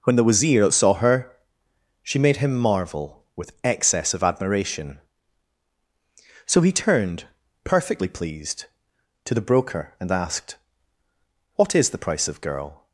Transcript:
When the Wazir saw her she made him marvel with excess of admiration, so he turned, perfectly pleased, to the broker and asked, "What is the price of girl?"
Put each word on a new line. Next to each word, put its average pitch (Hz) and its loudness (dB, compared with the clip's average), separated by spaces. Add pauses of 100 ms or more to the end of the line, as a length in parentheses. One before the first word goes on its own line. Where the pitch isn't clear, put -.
When 123 2
the 120 4
Wazir 113 4
saw 98 4
her 123 0 (720)
she - -4
made 139 2
him 135 -2
marvel 95 -2 (120)
with - -12 (100)
excess 107 0
of 92 -2
admiration, 90 -2 (1500)
so - 4
he 180 4
turned, 104 -2 (380)
perfectly - 0
pleased, 78 -10 (600)
to - -2
the 110 0
broker 123 0
and 90 -4
asked, 90 -4 (1000)
"What 202 2
is 156 4
the - -8
price - -4
of 73 -10
girl?" 73 -10